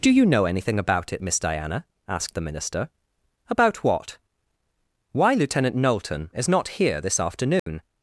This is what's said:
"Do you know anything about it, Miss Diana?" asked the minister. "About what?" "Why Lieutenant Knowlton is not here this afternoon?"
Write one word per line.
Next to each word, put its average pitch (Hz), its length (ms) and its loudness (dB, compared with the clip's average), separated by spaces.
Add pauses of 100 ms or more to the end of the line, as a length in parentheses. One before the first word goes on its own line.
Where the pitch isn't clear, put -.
"Do 262 80 4
you 262 160 6
know 120 200 6
anything 95 340 0
about 90 340 -2
it, - 80 -8
Miss 92 160 -2
Diana?" 80 480 -4 (220)
asked 90 300 -6
the 82 120 -4
minister. 76 420 -6 (600)
"About 233 340 2
what?" 95 340 0 (920)
"Why 196 220 2
Lieutenant 139 420 0
Knowlton 110 580 -2
is - 140 -4
not - 320 0
here 95 220 0
this 92 180 -2
afternoon?" 87 640 -2 (220)